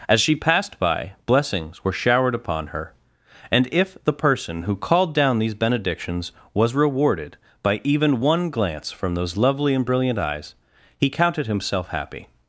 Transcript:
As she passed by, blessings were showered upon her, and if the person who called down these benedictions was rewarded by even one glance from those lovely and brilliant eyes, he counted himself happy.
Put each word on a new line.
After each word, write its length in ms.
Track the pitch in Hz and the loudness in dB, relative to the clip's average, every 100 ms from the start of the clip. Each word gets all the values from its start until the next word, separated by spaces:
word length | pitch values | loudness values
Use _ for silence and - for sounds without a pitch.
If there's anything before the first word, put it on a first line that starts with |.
| - | 2
As 100 | 113 | 2
she 160 | - | 4
passed 440 | 156 - 170 202 - | 2 2 0 -2 -2
by, 340 | 87 78 87 - | -2 -2 -6 -12
blessings 580 | - 131 147 92 80 - | 0 2 2 -6 -6 -6
were 100 | 95 | -6
showered 420 | - 123 123 127 | -2 2 2 2
upon 320 | 120 - 80 76 | -2 -4 -4 -4
her, 260 | 76 78 _ _ _ _ - - | -8 -10 _ _ _ _ -20 0
and 160 | 123 127 | 2 2
if 260 | 165 190 - | 0 -2 -2
the 100 | - | -2
person 500 | 147 151 127 - 82 | 2 0 0 -4 -6
who 120 | 87 | -4
called 380 | 98 - 175 180 | -4 2 2 2
down 240 | 151 139 117 | 2 2 2
these 160 | 110 | 0
benedictions 760 | 104 113 120 92 82 - 87 87 - - | 0 0 0 -2 -6 -4 -4 -4 -12 -6
was 200 | 98 117 | 0 2
rewarded 640 | 135 151 135 147 87 73 - _ _ | 2 0 2 0 0 -6 -14 _ _
by 200 | 101 107 | 0 0
even 380 | 143 147 151 123 | 0 2 2 2
one 300 | 135 165 175 | 2 2 0
glance 420 | 120 95 76 - | 0 -2 -2 -10
from 240 | - 92 87 | -6 -2 -2
those 200 | 87 90 | -2 2
lovely 380 | 123 139 147 | 2 2 0
and 100 | 135 | 0
brilliant 340 | 123 127 131 113 | 0 0 0 0
eyes, 360 | 78 76 - _ _ _ _ _ | -2 -4 -10 _ _ _ _ _
he 120 | 139 | -2
counted 380 | - 170 160 113 | 2 0 0 -2
himself 420 | 104 - 95 87 | -2 0 -4 -2
happy. 400 | 76 71 67 - _ | -6 -6 -12 -16 _